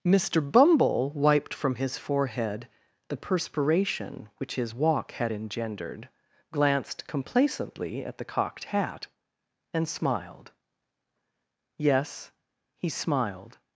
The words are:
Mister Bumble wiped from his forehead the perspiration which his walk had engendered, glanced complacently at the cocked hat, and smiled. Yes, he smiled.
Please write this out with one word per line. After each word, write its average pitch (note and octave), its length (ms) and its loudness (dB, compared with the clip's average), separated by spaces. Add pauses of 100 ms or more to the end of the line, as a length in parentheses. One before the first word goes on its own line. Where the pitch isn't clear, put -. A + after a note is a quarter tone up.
Mister F3+ 380 4
Bumble C#3+ 720 6
wiped D3 420 2
from C3 220 0
his C3+ 240 -4
forehead B2 680 -2 (420)
the C#3+ 80 -4
perspiration E3 1200 -2
which - 180 -6
his A#2 200 -2
walk C#3 400 0
had A2+ 200 -2
engendered, G#2+ 760 -6 (440)
glanced C#3+ 560 0
complacently B2+ 960 -2
at - 140 -10
the A#2+ 60 -8
cocked - 400 -2
hat, C#3+ 420 -4 (640)
and E3 160 0
smiled. G2 640 -4 (1300)
Yes, C#3+ 520 0 (460)
he E3+ 140 -4
smiled. A2+ 680 -2 (180)